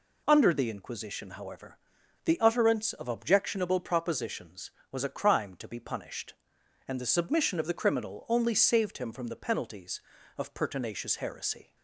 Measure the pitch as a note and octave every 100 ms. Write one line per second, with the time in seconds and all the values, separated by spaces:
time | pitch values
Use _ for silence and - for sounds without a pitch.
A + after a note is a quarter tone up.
0 | _ _ - D4+ A3 C3+ A#2 G2+ - A#2
1 | G#2+ - G2 F#2+ F#2+ F#2 - - _ _
2 | _ _ - E3+ A3+ A#3 A3+ A3 - -
3 | A#2+ A2+ - F#3+ - G3 F3+ F#3 - E3+
4 | E3+ D#3 A2 - E2+ - - _ _ C3
5 | C3 - G#3 D3+ G2+ F2+ G#2+ A#2 - A2+
6 | - - - _ _ _ _ _ - C3
7 | B2 F3+ F3 D#4+ - F3 D3 E3+ G#3+ C#3
8 | G#2 G2+ - A#3+ A#3 A3 - A#3 G#3+ -
9 | A#2 A#2 A#2+ A2+ - G3 A#2+ G#2 F2+ -
10 | _ - - - C3 - D#3 C#3 A#2+ G2+
11 | G#2 - A#2 - - - - _